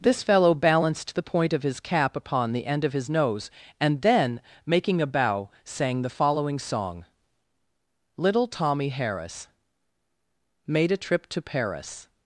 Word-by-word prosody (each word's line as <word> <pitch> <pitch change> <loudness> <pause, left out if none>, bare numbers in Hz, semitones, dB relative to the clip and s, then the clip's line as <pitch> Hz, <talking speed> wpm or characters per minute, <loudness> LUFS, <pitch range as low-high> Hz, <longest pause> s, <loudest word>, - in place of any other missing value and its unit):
This 250 +1 +3
fellow 185 -5 +6
balanced 160 0 +2
the 180 - -2
point 170 -2 0
of 155 - +1
his 135 -3 -3
cap 150 -7 0
upon 125 -5 -2
the 120 -1 -4
end 145 +1 -2
of 150 -3 0
his 135 -3 -3
nose, 145 -10 -1 0.3
and 150 -1 +1
then, 135 - +3 0.2
making 175 +3 +2
a 150 - +2
bow, 105 -8 0
sang 130 -4 -3
the 125 - -3
following 145 +1 0
song: 95 -9 -6 1.1
Little 200 +9 +2
Tommy 145 -8 -1
Harris 110 -11 -6 1.2
Made 155 +4 +2
a 195 - +2
trip 175 -2 -2
to 175 - -5
Paris. 130 -10 -6
145 Hz, 150 wpm, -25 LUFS, 125-170 Hz, 1.2 s, fellow